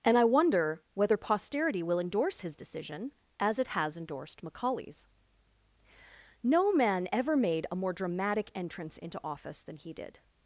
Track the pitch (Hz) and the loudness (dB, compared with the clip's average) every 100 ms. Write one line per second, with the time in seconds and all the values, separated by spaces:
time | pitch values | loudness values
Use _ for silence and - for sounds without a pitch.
0 | 226 240 233 269 339 190 156 160 _ - | 6 6 6 6 6 4 2 -2 _ 0
1 | 208 214 - 208 - 285 320 196 165 175 | 2 2 2 0 0 0 0 0 0 0
2 | 180 202 320 - 170 151 143 156 156 151 | 0 0 0 -2 -6 -6 -6 -6 -8 -8
3 | 254 _ _ - 202 220 254 196 156 165 | -10 _ _ -2 0 0 0 0 -2 -4
4 | 165 139 151 - 165 - 254 233 - - | -8 -10 -10 -12 -14 -4 -2 -2 -6 -10
5 | - _ _ _ _ _ _ _ _ - | -12 _ _ _ _ _ _ _ _ -20
6 | - - - _ 233 330 392 359 226 185 | -20 -20 -20 _ 2 4 4 4 4 2
7 | 180 226 254 302 202 160 156 185 185 180 | 0 0 2 2 2 0 -2 -2 -2 -2
8 | 185 175 202 208 202 190 175 - 160 - | -2 -2 0 0 -2 -6 -8 -8 -8 -8
9 | 170 160 156 147 - 156 - 160 165 - | -8 -8 -8 -8 -6 -6 -6 -12 -14 -12
10 | - - _ _ | -14 -16 _ _